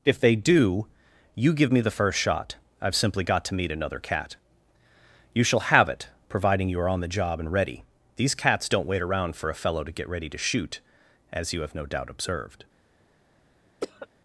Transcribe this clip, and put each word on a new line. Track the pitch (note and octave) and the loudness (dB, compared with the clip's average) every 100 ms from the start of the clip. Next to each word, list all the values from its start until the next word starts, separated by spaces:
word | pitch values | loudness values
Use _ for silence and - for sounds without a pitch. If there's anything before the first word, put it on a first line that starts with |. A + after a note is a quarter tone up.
"If | - B2 | 4 4
they | A#2+ | 4
do, | A2+ B2 E3+ G#2+ F#2 - _ _ _ _ | 4 4 6 6 2 -6 _ _ _ _
you | - C3+ | 0 2
give | D3 C#3+ | 4 4
me | B2+ | 4
the | A2 | 2
first | - G2+ - | 0 0 2
shot. | G#2 D#2+ - - _ _ | 0 -2 -4 -14 _ _
I've | G2+ | -4
simply | - G#2+ G2 | 0 0 0
got | F2+ F2+ | 0 0
to | - | 0
meet | F#2+ E2+ | -4 -4
another | D#2+ D2 C2+ | -4 -6 -8
cat." | - D#2+ D2+ - _ _ _ _ _ _ _ _ _ | -4 -6 -6 -16 _ _ _ _ _ _ _ _ _
"You | - | 0
shall | - A#2 - | 2 2 6
have | C3+ G#2+ | 6 6
it, | B1+ - _ _ | 0 -10 _ _
providing | G2+ G2 G2 F#2 | -2 0 0 0
you | F2+ | -2
are | F2 | -2
on | F#2 | -2
the | F2 | -4
job | G2 F2 E2 | -4 -4 -4
and | D#2+ | -2
ready. | F#2+ C#2 B1 - _ _ | -2 -2 -6 -18 _ _
These | - C3+ | -4 -4
cats | - C#3 G#2+ | 0 0 -2
don't | - G#2 D#2 | 0 -2 0
wait | F#2+ | -2
around | F2+ F#2+ F2 | 0 -2 -2
for | D#2+ D#2 | -4 -6
a | D#2 | -2
fellow | F#2 D#2+ | -2 -2
to | D#2 | -4
get | - - | -8 -8
ready | F2 E2 | -6 -8
to | - | -6
shoot, | - B2+ - - _ _ _ _ _ | -2 -2 -4 -10 _ _ _ _ _
as | - E2 | -8 -6
you | E2+ | -6
have | D2+ | -6
no | E2 | -8
doubt | C#2+ D2 B1 | -6 -6 -6
observed." | - - E2+ G1+ - - _ _ _ _ _ _ _ _ _ _ _ - _ - _ | -8 -6 -6 -8 -18 -20 _ _ _ _ _ _ _ _ _ _ _ -10 _ -20 _